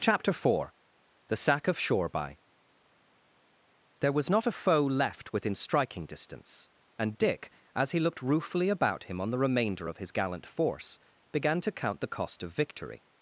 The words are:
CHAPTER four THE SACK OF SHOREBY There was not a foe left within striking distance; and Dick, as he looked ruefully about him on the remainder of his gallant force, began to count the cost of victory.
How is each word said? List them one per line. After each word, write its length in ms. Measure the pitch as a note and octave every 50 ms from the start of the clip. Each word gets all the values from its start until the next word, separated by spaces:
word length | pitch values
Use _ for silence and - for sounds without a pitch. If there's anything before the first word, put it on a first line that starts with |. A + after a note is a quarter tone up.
| -
CHAPTER 300 | A3+ G#3 F#3 - - F3+
four 400 | - - C3+ G#2 D#2+ C#2 - _ _ _ _ _ _ _ _ _ _ _
THE 80 | _ A2
SACK 320 | - - - C#3+ D3 -
OF 100 | F#3+ F3
SHOREBY 640 | - - - B2+ G2 F2 D#2+ - D#2+ D2 C#2+ D2 _ _ _ _ _ _ _ _ _ _ _ _ _ _ _ _ _ _ _ _ _ _ _ _ _ _ _ _ _ _ _ _ _
There 120 | - C#3+
was 200 | C#3 D3 C#3 -
not 160 | F#3 A3 -
a 40 | B3
foe 300 | - - - F#3+ E3 D3+
left 500 | D3 C#3 C3+ C3+ C#3 A2 - - - -
within 220 | - G#2 - G#2+ G2
striking 540 | - - - - D3+ C3+ - - F#2 D#2+
distance; 640 | - - - - - C#2+ A#1+ - - - - - _ _ _ _ _ _
and 220 | - A2 G#2+ G#2+ _
Dick, 320 | G#3+ G3 G#2+ - - - _ _ _ _ _
as 160 | - C3+ C#3
he 80 | - E3+
looked 240 | D#3+ E3 - - B2+
ruefully 460 | C3 C#3+ E3 - - - F3+ F3+ G3
about 340 | G3+ F3 C#3 A2 F#2+ - -
him 180 | - F#2 F2+
on 80 | F#2+ G#2+
the 80 | A#2+
remainder 520 | B2+ C3+ C3+ B2+ B2 A#2 G#2+ F#2+ F2 F2+
of 100 | E2+ E2
his 160 | - G2+ F2
gallant 340 | - A2 G2 F#2 F2+ E2+ -
force, 540 | - - - E3 B2+ D2+ C#2+ - - - - _ _ _ _ _ _
began 280 | - D3+ C3+ D3+ D#3 F3
to 100 | - A3
count 280 | - - - A2 G2+ -
the 140 | - - -
cost 300 | - F#2 - - - F#2
of 100 | E2+ F2
victory. 480 | - - - - - - A#1+ A1 A1+ _ _ _ _